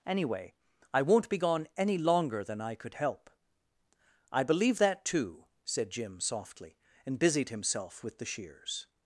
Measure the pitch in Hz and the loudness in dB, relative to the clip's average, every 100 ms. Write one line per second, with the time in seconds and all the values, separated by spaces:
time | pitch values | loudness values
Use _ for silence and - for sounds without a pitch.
0 | - 196 147 95 90 _ _ _ _ 135 | -2 -2 -2 -4 -6 _ _ _ _ 0
1 | 139 226 - 190 170 160 156 - 202 185 | 6 4 4 0 2 2 -2 -2 0 2
2 | 156 175 151 110 95 107 110 113 120 - | 4 4 2 -2 -4 -6 -6 -8 -12 -2
3 | 143 104 - _ _ _ _ _ _ _ | -2 -2 -18 _ _ _ _ _ _ _
4 | _ _ _ 131 131 165 240 226 202 185 | _ _ _ -2 2 4 4 6 4 2
5 | - 170 101 - _ _ - - 104 120 | -2 0 -2 -6 _ _ -6 -4 -4 -4
6 | 107 90 - 113 95 - 82 _ _ _ | -8 -4 -4 -4 -8 -16 -20 _ _ _
7 | - 127 170 147 127 113 101 110 92 - | -8 2 2 2 -2 -4 -2 -4 -6 -10
8 | 113 - 113 - 87 69 - - - _ | -10 -8 -10 -8 -10 -12 -10 -10 -10 _